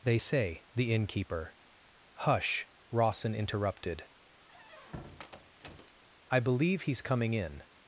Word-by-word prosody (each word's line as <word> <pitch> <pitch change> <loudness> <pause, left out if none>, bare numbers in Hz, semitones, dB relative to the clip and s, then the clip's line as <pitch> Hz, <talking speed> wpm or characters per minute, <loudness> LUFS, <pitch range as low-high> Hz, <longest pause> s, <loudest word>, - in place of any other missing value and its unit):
"They 120 -2 +4
say," 115 - +3
the 120 -1 +1
innkeeper 100 -6 -3 0.7
"Hush!" - - +2 0.2
Rawson 115 -1 +2
interrupted. 105 -2 -3 2.2
"I 130 - +6
believe 140 +10 +2
he's 140 -7 +1
coming 115 -3 0
in." 80 -11 -4
115 Hz, 90 wpm, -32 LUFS, 105-125 Hz, 2.2 s, I